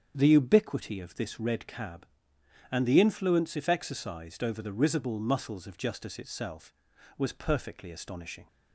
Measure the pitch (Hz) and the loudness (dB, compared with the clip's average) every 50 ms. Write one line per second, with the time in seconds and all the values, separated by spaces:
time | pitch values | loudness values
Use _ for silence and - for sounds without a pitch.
0 | _ _ _ 139 135 151 156 151 131 127 196 214 214 - - 131 - - 104 95 | _ _ _ 4 6 8 8 8 8 8 6 6 6 4 -6 -6 -6 -6 -8 -8
1 | 90 85 - - 117 - - - 110 117 117 107 - - - - 113 90 85 85 | -8 -10 -6 -6 -6 -6 -4 -4 -2 -2 -2 -2 -6 -12 -10 -8 -8 -8 -10 -14
2 | - _ _ _ _ _ _ _ _ _ _ - - - 135 127 127 120 131 175 | -18 _ _ _ _ _ _ _ _ _ _ -20 -12 -4 -2 0 2 6 6 6
3 | 208 220 - - 190 185 175 170 165 - - 147 - - 175 - - - - - | 6 6 2 0 0 2 2 2 2 0 -6 -4 0 0 0 0 0 -8 -10 -8
4 | - 104 85 82 82 85 - - 123 117 110 110 98 104 98 107 139 156 147 151 | -8 -8 -8 -8 -12 -14 -8 -4 -4 -4 -4 -4 -6 -6 0 2 2 2 2 0
5 | 113 127 113 104 107 113 135 127 - - 107 95 - 107 87 - - 120 104 - | -2 -2 -4 -2 0 0 0 0 -2 -8 -10 -10 -10 -14 -10 -6 -6 -6 -6 -6
6 | - 101 - - - - - - 120 95 80 80 - - _ _ _ _ _ _ | -10 -10 -10 -10 -12 -12 -8 -8 -8 -8 -8 -12 -16 -20 _ _ _ _ _ _
7 | - - _ - 139 123 - _ - - 151 127 - 110 85 - - 87 82 82 | -20 -20 _ -4 -4 -4 -4 _ 0 0 0 0 -2 -8 -14 -12 -14 -14 -12 -12
8 | - - 95 85 85 - - - 85 _ _ _ _ _ | -12 -10 -10 -10 -10 -12 -14 -14 -16 _ _ _ _ _